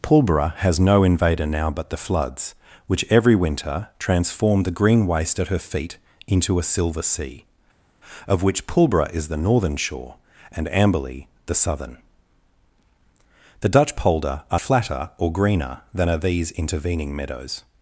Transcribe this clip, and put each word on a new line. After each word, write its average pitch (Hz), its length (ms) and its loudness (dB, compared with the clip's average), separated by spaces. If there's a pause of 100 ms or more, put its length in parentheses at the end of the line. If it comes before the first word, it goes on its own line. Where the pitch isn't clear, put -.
Pulborough 80 560 4
has 87 220 2
no 98 240 6
invader 85 420 2
now 78 240 -2
but 78 200 -8
the - 140 -10
floods, 71 520 -4 (320)
which 92 220 -2
every 113 260 6
winter 80 540 -4 (100)
transform 98 640 0
the 87 140 -4
green 107 280 4
waste 82 340 -2
at 90 100 -4
her 92 100 -2
feet 82 380 -8 (300)
into 92 320 0
a 85 40 -2
silver 82 400 -2
sea, - 420 -8 (840)
of 92 140 2
which 95 240 0
Pulborough 107 460 2
is 78 160 -4
the 78 80 -4
northern 90 400 2
shore 64 400 -10 (360)
and 78 160 -6
Amberley 73 580 0 (200)
the 85 80 -4
southern. 71 440 -6 (1600)
The 104 80 0
Dutch 143 260 4
polder 76 560 -2
are 85 100 0
flatter 80 580 -2
or 85 120 0
greener 85 520 0 (120)
than 87 140 0
are 85 100 0
these 85 340 -2
intervening 78 640 -4
meadows. 67 500 -10 (180)